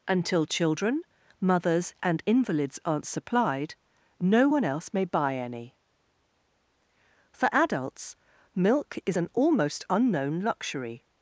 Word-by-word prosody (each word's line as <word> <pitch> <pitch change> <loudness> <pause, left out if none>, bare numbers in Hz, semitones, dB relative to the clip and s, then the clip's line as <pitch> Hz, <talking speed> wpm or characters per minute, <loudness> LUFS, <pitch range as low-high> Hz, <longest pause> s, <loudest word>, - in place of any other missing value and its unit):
Until 175 -3 +1
children, 175 - 0 0.4
mothers, 180 -2 +1
and 170 -3 0
invalids 195 - +1
aren't 155 -3 -2
supplied, 160 - -1 0.4
no 225 +9 +5
one 290 -3 +3
else 155 +5 -4
may 190 -1 +1
buy 140 -6 0
any. 120 -1 -9 1.6
For - - +1
adults, 325 - 0 0.4
milk 220 +11 +2
is 195 -1 -1
an 175 -1 -1
almost 250 - +2
unknown 180 - +1
luxury. 130 - -5
180 Hz, 110 wpm, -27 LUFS, 150-225 Hz, 1.6 s, no